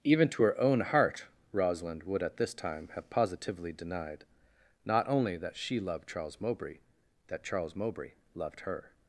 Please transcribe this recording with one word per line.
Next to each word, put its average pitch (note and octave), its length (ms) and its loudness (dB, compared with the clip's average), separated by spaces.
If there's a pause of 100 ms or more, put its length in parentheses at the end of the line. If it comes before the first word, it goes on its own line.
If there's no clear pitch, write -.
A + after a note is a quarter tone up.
Even D#3 260 6
to - 140 2
her G#2 180 6
own C3 200 6
heart A#2+ 460 2 (260)
Rosalind E2+ 520 0
would F#2 200 0
at - 140 -4
this A#2 160 0
time D#2+ 420 -6
have - 140 -10
positively F2+ 640 -2
denied, E2 520 -8 (640)
not A2 220 2
only B2 280 2
that E2 200 -6
she B2 240 -2
loved F2 280 -4
Charles D#2+ 320 -8
Mowbray, F#2+ 380 -4 (500)
that - 160 -8
Charles F2 320 -4
Mowbray F#2+ 360 -6 (220)
loved D#2+ 280 -8
her. - 300 -8 (160)